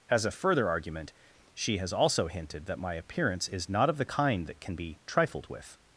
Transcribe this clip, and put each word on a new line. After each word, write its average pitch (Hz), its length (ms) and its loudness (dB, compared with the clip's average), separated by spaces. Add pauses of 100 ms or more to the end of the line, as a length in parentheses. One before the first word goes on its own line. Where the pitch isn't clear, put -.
As 113 160 6
a 104 60 2
further 147 380 2
argument, 80 440 -4 (400)
she - 240 0
has 92 160 -2
also 101 340 4
hinted 80 380 -8
that 87 140 -4
my 87 140 -4
appearance 92 540 -2
is 92 220 -6
not 107 200 4
of 160 80 -2
the 135 80 2
kind 120 440 2
that - 140 -12
can 90 140 -6
be 82 320 -6
trifled - 420 0
with. - 300 -12 (200)